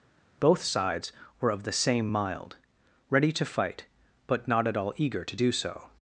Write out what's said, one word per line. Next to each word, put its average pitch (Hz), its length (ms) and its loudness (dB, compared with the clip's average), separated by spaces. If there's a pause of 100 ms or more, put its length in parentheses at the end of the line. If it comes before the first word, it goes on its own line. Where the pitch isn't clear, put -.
(380)
Both 165 240 6
sides 92 480 -2 (300)
were 120 100 4
of 101 120 -4
the 104 80 -4
same 117 400 0
mild, 101 460 -4 (540)
ready 143 220 4
to 156 140 -2
fight, - 400 -4 (400)
but 120 200 0
not 113 220 2
at 110 80 -2
all 101 200 -2
eager 110 280 -2
to - 140 -10
do 120 180 2
so. - 380 -6 (180)